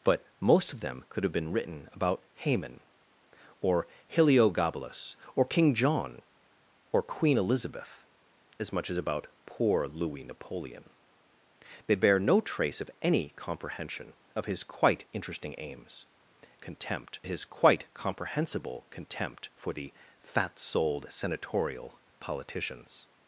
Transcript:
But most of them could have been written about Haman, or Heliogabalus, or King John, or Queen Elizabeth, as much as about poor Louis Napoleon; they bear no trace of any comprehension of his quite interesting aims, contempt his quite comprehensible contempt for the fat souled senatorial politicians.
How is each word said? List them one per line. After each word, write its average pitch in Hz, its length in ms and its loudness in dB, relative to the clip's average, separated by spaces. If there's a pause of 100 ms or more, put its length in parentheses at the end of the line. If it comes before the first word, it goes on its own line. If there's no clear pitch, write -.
But 87 200 4 (160)
most 151 340 4
of 123 60 -12
them 65 300 -8
could 92 140 -2
have 87 100 0
been 82 180 -2
written 85 420 -4
about 95 300 0 (100)
Haman, 123 460 -2 (800)
or 90 280 2 (200)
Heliogabalus, 95 1080 4 (200)
or 131 100 4
King 156 280 4
John, 110 480 0 (720)
or 101 100 6
Queen 147 360 2
Elizabeth, 104 720 -2 (520)
as 104 140 -4
much 90 160 -2
as 90 80 -2
about 76 300 -4 (180)
poor 92 420 0
Louis 76 360 -6
Napoleon; 69 680 -12 (960)
they 107 100 6
bear 98 240 6
no 139 220 4
trace - 400 -2
of - 100 -6 (100)
any 113 340 2
comprehension 78 800 -8 (220)
of 107 100 -4
his 95 180 -4
quite - 500 2
interesting 87 460 -6
aims, 65 480 -12 (520)
contempt - 680 -8
his 90 180 -6
quite - 480 4
comprehensible 90 960 -4
contempt - 680 -8
for 82 200 -6
the 71 180 -10 (300)
fat - 360 0
souled 78 520 0
senatorial 76 880 -4 (200)
politicians. - 880 -8 (180)